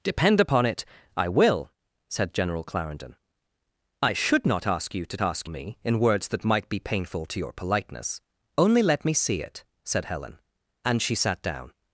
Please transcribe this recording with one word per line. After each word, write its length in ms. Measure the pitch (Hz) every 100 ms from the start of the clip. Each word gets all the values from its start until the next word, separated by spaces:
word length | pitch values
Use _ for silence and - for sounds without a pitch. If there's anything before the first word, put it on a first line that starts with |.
"Depend 360 | - - 180 208
upon 240 | 202 131
it, 180 | 120 - - - _
I 140 | - 90
will," 420 | 104 220 95 67 _ _ _ _
said 240 | - 95
General 300 | - 90 82
Clarendon. 520 | - 92 80 76 64 - _ _ _ _ _ _ _ _
"I 120 | 123
should 320 | 104 - 294 -
not 200 | 92 101
ask 280 | 87 -
you 100 | 98
to 140 | 85 -
ask 280 | 95 82 -
me 320 | 76 76 -
in 160 | 117 113
words 280 | 117 101 -
that 180 | 107
might 240 | 110 107 -
be 100 | 101
painful 460 | - 101 87 90 80
to 120 | 95
your 140 | 69
politeness; 680 | - 92 104 - 60 - - _ _ _ -
only 260 | 190 233
let 200 | 202 147
me 100 | 160
see 280 | 156 - 90
it," 220 | - - _ _
said 220 | - 101
Helen, 320 | - 82 65 - _ _ _ _
and 160 | 123 117
she 140 | -
sat 260 | 117 110 92
down. 300 | 92 69 64 _ _